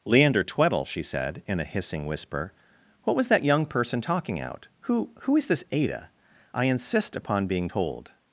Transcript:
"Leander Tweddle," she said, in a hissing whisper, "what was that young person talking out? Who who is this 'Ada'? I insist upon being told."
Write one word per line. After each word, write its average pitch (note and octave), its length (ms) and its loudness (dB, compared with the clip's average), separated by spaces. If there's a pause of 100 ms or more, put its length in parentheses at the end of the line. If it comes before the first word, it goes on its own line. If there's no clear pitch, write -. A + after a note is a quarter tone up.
"Leander A#2+ 380 6
Tweddle," B2+ 420 0
she E2 180 -6
said, C#2+ 420 -4
in F#2+ 140 -2
a D2+ 60 -2
hissing E2+ 400 -4
whisper, D2+ 480 -6 (500)
"what - 140 0
was C4 100 0
that - 160 2
young D3 220 2
person A#2+ 360 -2
talking D#3 380 -4
out? B1+ 300 -10 (120)
Who - 280 -2 (120)
who C#4 140 0
is D4+ 120 2
this - 240 0
'Ada'? A2 380 -2 (440)
I B2 120 0
insist C3 500 0
upon G2+ 320 0
being F2+ 220 0
told." D2+ 480 -4 (200)